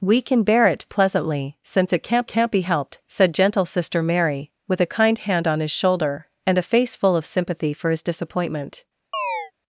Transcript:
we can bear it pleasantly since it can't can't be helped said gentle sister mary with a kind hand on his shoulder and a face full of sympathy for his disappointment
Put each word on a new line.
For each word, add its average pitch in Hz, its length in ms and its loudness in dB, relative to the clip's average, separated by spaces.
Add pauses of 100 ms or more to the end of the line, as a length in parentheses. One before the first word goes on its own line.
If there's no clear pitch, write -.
we 220 220 2
can 240 180 2
bear 226 240 4
it 160 240 0
pleasantly 151 720 0
since - 320 0
it 170 80 0
can't 240 240 -2
can't 226 260 0
be 190 120 0
helped 170 460 -2
said 180 280 2
gentle 196 320 2
sister 170 360 -2
mary 165 480 -2 (160)
with 185 140 -2
a 175 60 4
kind 220 320 2
hand 175 280 -2
on 156 140 0
his 156 100 -2
shoulder 165 580 0 (180)
and 185 100 2
a 175 60 2
face 240 340 0
full 185 180 2
of 160 120 -2
sympathy 160 480 -2
for 165 160 -2
his 165 120 -2
disappointment 160 800 -6 (920)